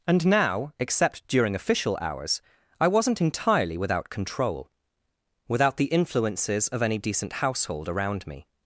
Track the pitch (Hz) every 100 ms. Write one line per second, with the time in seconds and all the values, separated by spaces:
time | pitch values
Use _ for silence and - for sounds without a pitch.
0 | - 175 170 208 139 95 147 - 127 -
1 | 170 - - 127 110 95 - - 117 95
2 | 82 69 76 - _ _ _ _ 170 208
3 | 233 233 165 - - 196 87 82 92 90
4 | - - 95 - 123 76 65 _ _ _
5 | _ _ _ _ - 120 139 - 139 165
6 | 170 127 110 95 - 104 - 123 113 107
7 | 107 101 104 - 135 127 - 78 78 90
8 | 98 101 82 67 - _